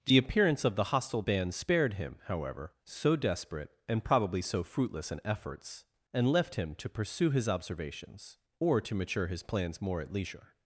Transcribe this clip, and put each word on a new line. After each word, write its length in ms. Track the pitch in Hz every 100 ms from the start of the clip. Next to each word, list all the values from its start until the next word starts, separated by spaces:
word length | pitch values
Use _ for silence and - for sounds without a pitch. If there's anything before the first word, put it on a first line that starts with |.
The 120 | - 131
appearance 480 | 127 214 196 143
of 100 | 127
the 100 | 101
hostile 360 | 98 135 - 117
band 360 | 101 98 90
spared 420 | - - 175 135
him, 240 | 98 71 -
however, 500 | - 87 69 65 78 _
so 320 | - - 147 160
desperate 540 | 123 85 - 78 73 _ -
and 160 | 113
probably 380 | - 131 101 92
so 200 | - 98
fruitless 480 | 85 - 123 80 -
an 100 | 80
efforts, 640 | 104 104 - 67 - - _ _ _
and 180 | - 123
left 260 | 170 - -
him 180 | 82 76
to 120 | -
pursue 420 | - 104 - 170
his 180 | 135 110
observations, 880 | 92 - 82 76 - - 101 - - _ _
or 200 | 170 120
to 140 | -
mature 320 | 104 90 104 87
his 160 | 87
plans 380 | - 104 87 85
more 200 | 98 87
at 120 | 69
leisure. 400 | 101 90 - - _